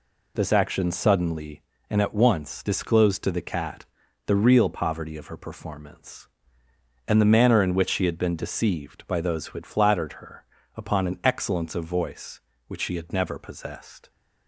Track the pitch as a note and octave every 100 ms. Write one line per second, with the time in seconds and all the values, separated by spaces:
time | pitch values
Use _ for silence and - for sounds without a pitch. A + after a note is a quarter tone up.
0 | _ _ _ - G2+ G#2 F#2+ - F2+ E2
1 | A2 G2 E2+ D#2+ D2+ D2+ _ _ _ G#2
2 | G#2 G#2 A#2+ E2+ D2+ - - F#2+ - A2+
3 | G#2+ F#2+ G2 F2 - F2 D#2+ - - _
4 | _ _ - G2+ A2+ B2+ F#2+ - E2+ D#2+
5 | D#2 D#2 C#2+ D#2 - E2 D#2+ D2+ D2 -
6 | - - - _ _ _ _ _ _ _
7 | - G#2+ G#2+ A2 B2 A2+ F#2+ F2+ F#2 -
8 | F2+ E2 F2 E2+ F2 - A2+ E2+ C#2+ -
9 | - F2 E2+ D#2+ - - - - G#2 G2
10 | D#2 - - - _ _ _ - - G2+
11 | F#2 - C3 - - F2 E2 F2+ E2 F2+
12 | D#2 - - - _ _ _ F#2 - F2
13 | E2 F#2 F2+ C#2+ - D2+ - D2 - -
14 | _ _ _ _